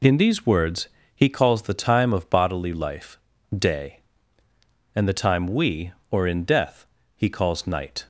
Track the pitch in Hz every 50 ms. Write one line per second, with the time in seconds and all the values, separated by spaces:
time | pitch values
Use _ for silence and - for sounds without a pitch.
0 | 131 135 135 147 202 233 220 - - 120 104 87 80 82 85 - - - _ _
1 | _ _ _ _ 139 135 - - 131 123 117 110 - - 104 - - - 120 120
2 | 123 123 110 92 - _ - 92 90 90 92 90 87 87 85 82 78 73 71 -
3 | - - - _ _ _ _ _ _ _ 107 95 - 92 78 71 71 67 - _
4 | _ _ _ _ _ _ _ _ _ _ _ _ _ _ _ _ _ _ _ 110
5 | 104 98 95 - - 101 90 87 90 90 104 143 170 127 82 78 87 90 - _
6 | _ _ - 98 92 90 87 87 85 - 151 143 82 - - - _ _ _ _
7 | _ _ _ _ - 104 - - 98 87 82 - - 92 87 73 69 - _ -
8 | -